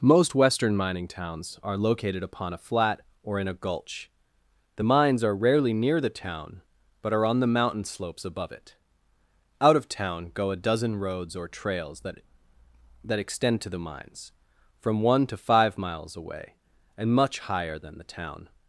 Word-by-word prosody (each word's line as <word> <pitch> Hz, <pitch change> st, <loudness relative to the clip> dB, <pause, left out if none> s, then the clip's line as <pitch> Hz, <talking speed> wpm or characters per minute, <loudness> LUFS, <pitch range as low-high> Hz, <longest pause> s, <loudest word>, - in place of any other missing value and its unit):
Most 155 Hz, +4 st, +7 dB
Western 130 Hz, -5 st, +5 dB
mining 95 Hz, -2 st, -2 dB
towns 85 Hz, -1 st, -10 dB
are 100 Hz, 0 st, -4 dB
located 105 Hz, -3 st, 0 dB
upon 95 Hz, -1 st, -7 dB
a 85 Hz, 0 st, -13 dB
flat 110 Hz, -2 st, +1 dB, 0.2 s
or 100 Hz, -1 st, -4 dB
in 95 Hz, -, -3 dB
a 95 Hz, -, -4 dB
gulch. 90 Hz, -, -7 dB, 0.7 s
The 105 Hz, -, -4 dB
mines 130 Hz, +1 st, +5 dB
are 105 Hz, -3 st, +2 dB
rarely 120 Hz, +2 st, +4 dB
near 135 Hz, +9 st, +2 dB
the -, -, -3 dB
town, 90 Hz, -1 st, -10 dB, 0.4 s
but 110 Hz, -, -4 dB
are 110 Hz, 0 st, +3 dB
on 115 Hz, +3 st, +2 dB
the 125 Hz, -, +3 dB
mountain 120 Hz, -3 st, +1 dB
slopes 90 Hz, -4 st, -9 dB
above -, -, -7 dB
it. -, -, -18 dB, 0.8 s
Out 150 Hz, +2 st, +9 dB
of 145 Hz, -, -1 dB
town 85 Hz, -3 st, -5 dB
go 100 Hz, -1 st, -1 dB
a -, -, -3 dB
dozen 110 Hz, +4 st, 0 dB
roads 95 Hz, -3 st, -6 dB
or 85 Hz, -1 st, -8 dB
trails -, -, -6 dB
that -, -, -11 dB, 0.8 s
that 110 Hz, -, -1 dB
extend 115 Hz, +2 st, 0 dB
to 105 Hz, -, -8 dB
the 90 Hz, -, -7 dB
mines, 70 Hz, -6 st, -12 dB, 0.5 s
from 110 Hz, -1 st, -1 dB
one 130 Hz, +4 st, +5 dB
to 120 Hz, -3 st, -8 dB
five 110 Hz, 0 st, +4 dB
miles 85 Hz, -5 st, -8 dB
away, -, -, -12 dB, 0.4 s
and 110 Hz, +3 st, 0 dB
much 135 Hz, +1 st, +3 dB
higher 80 Hz, -3 st, -4 dB
than -, -, -17 dB
the -, -, -16 dB
town. -, -, -11 dB
105 Hz, 175 wpm, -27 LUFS, 90-120 Hz, 0.8 s, Out